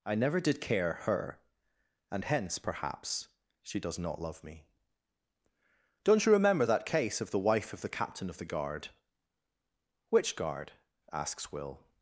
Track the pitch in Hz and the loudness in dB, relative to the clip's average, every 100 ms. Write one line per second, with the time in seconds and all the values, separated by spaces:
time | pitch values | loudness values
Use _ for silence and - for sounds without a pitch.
0 | 101 107 131 175 156 139 - 104 87 82 | 0 2 2 2 0 0 0 2 2 0
1 | - 101 - - _ _ _ _ _ _ | 0 0 -2 -10 _ _ _ _ _ _
2 | _ 98 - 143 92 - - - 71 - | _ -6 -2 -2 -2 -6 -6 -4 -6 -6
3 | - - - _ _ _ - 104 87 82 | -8 -8 -10 _ _ _ -8 -6 -4 -4
4 | 87 76 82 80 78 80 _ _ _ _ | -6 -4 -8 -8 -16 -18 _ _ _ _
5 | _ _ _ _ _ _ _ _ _ _ | _ _ _ _ _ _ _ _ _ _
6 | - 214 226 208 202 185 117 107 - 160 | 4 6 8 6 6 4 4 2 2 0
7 | 113 - 104 104 98 110 - - 107 - | 0 -4 -2 2 4 2 0 -8 -8 -4
8 | 117 - 92 - 85 80 73 76 - _ | -4 -4 -8 -8 -6 -4 -4 -6 -10 _
9 | _ _ _ _ _ _ _ _ _ _ | _ _ _ _ _ _ _ _ _ _
10 | _ 226 - - 80 69 76 - _ _ | _ 2 2 -4 -4 -4 -10 -18 _ _
11 | _ 76 76 - - 73 71 67 _ _ | _ -6 -6 -8 -8 -8 -8 -12 _ _